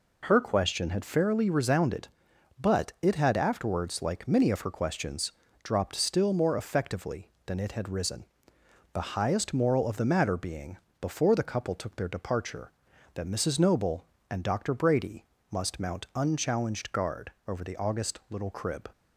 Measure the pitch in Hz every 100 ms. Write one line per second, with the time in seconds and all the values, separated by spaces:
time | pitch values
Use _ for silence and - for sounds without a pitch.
0 | _ _ - 220 240 101 90 - 85 98
1 | - 156 196 220 208 156 120 147 156 -
2 | - _ _ _ _ - 190 127 78 -
3 | 175 180 143 104 175 - 117 87 87 -
4 | 82 90 - 220 196 95 95 - 80 -
5 | 76 71 - _ _ _ - 107 95 -
6 | - 180 202 185 165 139 - 143 - 98
7 | - 73 - _ - 92 104 113 95 95
8 | 90 62 - _ _ _ _ _ _ 95
9 | 90 - 110 202 - 135 123 131 120 104
10 | 117 180 120 90 92 80 71 92 _ _
11 | 98 - 165 220 - 127 - 92 104 -
12 | 90 92 - 120 - - - _ _ _
13 | - - 85 107 160 139 180 156 98 82
14 | _ _ _ 98 95 98 - 127 165 151
15 | 95 110 _ _ _ 101 - - 92 92
16 | - 127 147 151 - 120 117 107 - 107
17 | 90 - - _ - 90 90 92 101 110
18 | 104 - _ 104 98 - 92 76 - _
19 | _